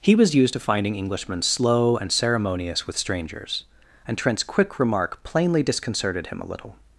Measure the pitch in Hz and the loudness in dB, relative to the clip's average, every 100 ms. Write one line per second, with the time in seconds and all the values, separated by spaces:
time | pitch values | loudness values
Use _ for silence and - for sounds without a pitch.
0 | - 220 208 147 127 120 - 104 101 104 | 6 6 6 6 4 2 0 0 0 -2
1 | 95 98 - 90 - - 120 120 120 120 | -4 -6 -4 -4 -2 0 2 4 4 2
2 | 92 - 120 117 101 90 87 82 - - | -2 -2 0 0 0 -2 -4 -6 -6 -8
3 | - 92 80 80 - - - _ _ - | -4 -4 -6 -10 -10 -10 -10 _ _ -16
4 | - 117 131 110 - - 196 - 120 101 | -6 -2 0 -2 -2 0 0 2 0 2
5 | 87 - - 160 175 165 135 120 - 107 | -2 -6 -4 0 2 2 0 -2 -4 -4
6 | 98 90 85 - 87 90 107 - _ | -4 -4 -6 -10 -10 -12 -14 -20 _